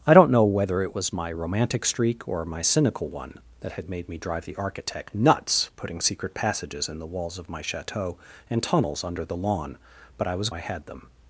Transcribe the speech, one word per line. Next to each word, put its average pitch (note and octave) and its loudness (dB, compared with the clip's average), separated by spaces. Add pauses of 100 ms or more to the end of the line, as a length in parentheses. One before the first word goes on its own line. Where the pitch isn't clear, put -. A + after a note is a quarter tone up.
I D#3 2
don't E3 10
know A#2 8
whether G2 2
it F#2+ -2
was F#2+ -2
my E2+ -2
romantic F#2 0
streak A#2 0
or E2+ -2
my E2+ -6
cynical B2 2
one C#2+ -10 (200)
that - -8
had E2+ -8
made F2 -6
me E2 -8
drive E2 -4
the - -10
architect - -6
nuts - 4
putting E2+ -6
secret - -2
passages - -4
in D#2 -8
the D#2+ -8
walls F2 -6
of F2 -12
my E2 -6
chateau E2+ -4 (320)
and A#2 0
tunnels G2 2
under E2+ -4
the F2 -6
lawn, F2 -2 (400)
but G#2 -2
I F2+ -2
was G2+ -2
I E2 -10
had E2+ -8
them. - -14 (220)